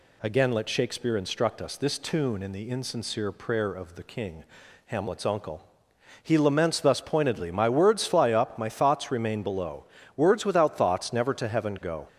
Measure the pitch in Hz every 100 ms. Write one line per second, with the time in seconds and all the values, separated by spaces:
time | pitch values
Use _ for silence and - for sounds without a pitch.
0 | _ _ 110 117 127 113 110 - 123 -
1 | 120 110 92 - 113 - 80 - 107 -
2 | - 165 135 101 98 98 107 127 127 120
3 | 110 - 101 - - 113 104 90 85 90
4 | - - 101 78 - - - - _ 110
5 | 95 87 110 104 - 78 _ _ _ _
6 | _ - - 160 147 143 165 - 143 123
7 | - 156 143 104 87 92 113 131 196 214
8 | - 170 127 113 - - 110 - 143 147
9 | - 123 113 107 98 95 85 71 - -
10 | - - 165 226 202 175 151 - 98 92
11 | - 117 120 127 117 113 104 98 90 80
12 | 71